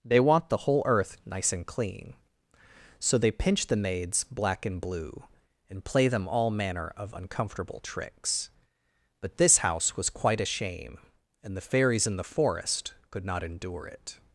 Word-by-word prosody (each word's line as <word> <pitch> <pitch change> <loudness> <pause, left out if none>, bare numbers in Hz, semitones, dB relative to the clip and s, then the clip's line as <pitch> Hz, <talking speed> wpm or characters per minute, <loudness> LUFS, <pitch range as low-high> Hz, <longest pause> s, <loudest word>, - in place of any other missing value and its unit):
They 120 - +5
want 155 +5 +5
the - - +2
whole 140 0 +2
earth 95 -8 +1
nice 95 0 0
and 85 -2 -7
clean. - - -7 0.8
So 130 - +3
they 115 -2 +3
pinch 190 - 0
the - - +1
maids 90 -2 0
black 95 -2 -3
and 90 - -5
blue, 85 -4 -8 0.5
and 95 -1 -13
play 130 +7 +3
them 115 -7 -1
all 115 +1 +1
manner 95 -6 -4
of 100 0 -10
uncomfortable 95 +4 -7
tricks. - - -4 0.7
But - - -10
this 175 0 +10
house 85 -3 +1
was - - 0
quite - - 0
a - - -2
shame, 90 -2 -5 0.5
and 95 - -10
the 95 - -8
fairies 125 -4 +3
in 100 - -3
the 90 - -6
forest - - -1 0.2
could 95 - -9
not 90 -2 -4
endure 85 +2 -9
it. - - -14
95 Hz, 170 wpm, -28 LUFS, 90-120 Hz, 0.8 s, this